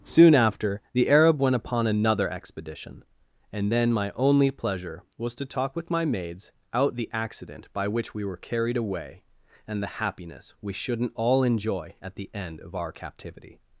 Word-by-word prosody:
Soon 165 -1 +9
after, 105 -4 +2
the 125 0 +3
Arab 155 +1 +7
went 130 -1 +3
upon 120 -1 -1
another 110 -1 +2
expedition, 80 -1 -11 0.5
and 105 0 -2
then 120 0 +3
my 100 -2 -1
only 140 +1 +4
pleasure 95 -9 -6
was 120 0 -5
to 140 - -6
talk 135 0 -4
with 170 0 -6
my 165 -1 0
maids 90 - -5 0.2
out 130 +2 +2
the 120 -2 -5
accident 115 -1 -7
by 100 0 -2
which 115 +2 -3
we 105 -1 -5
were 95 -3 -6
carried 115 +5 -2
away, 100 -7 -5 0.5
and 105 -1 -4
the 100 - -3
happiness 95 -6 -7
we 100 -1 -6
shouldn't 120 +4 -3
all 125 +4 +3
enjoy 110 -8 -1
at 95 0 -11
the 100 0 -10
end 90 -6 -8
of 85 +3 -15
our 85 -3 -4
captivity." - - -14
110 Hz, 180 wpm, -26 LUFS, 100-125 Hz, 0.5 s, Soon